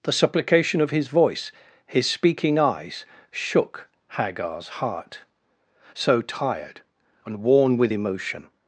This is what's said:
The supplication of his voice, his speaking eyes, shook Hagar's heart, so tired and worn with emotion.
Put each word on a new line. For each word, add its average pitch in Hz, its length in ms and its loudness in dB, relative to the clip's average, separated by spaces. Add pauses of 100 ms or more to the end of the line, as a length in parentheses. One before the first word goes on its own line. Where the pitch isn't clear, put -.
The - 80 -2
supplication 165 680 2
of 151 80 2
his 147 200 -2
voice, 135 420 0 (340)
his - 240 0
speaking 160 480 0
eyes, 87 480 -2 (240)
shook - 600 -4 (200)
Hagar's 87 580 -6 (120)
heart, 101 420 -6 (720)
so 120 280 2
tired 110 600 -6 (440)
and 107 180 -8
worn 131 340 6
with 117 160 2
emotion. 98 580 -4 (180)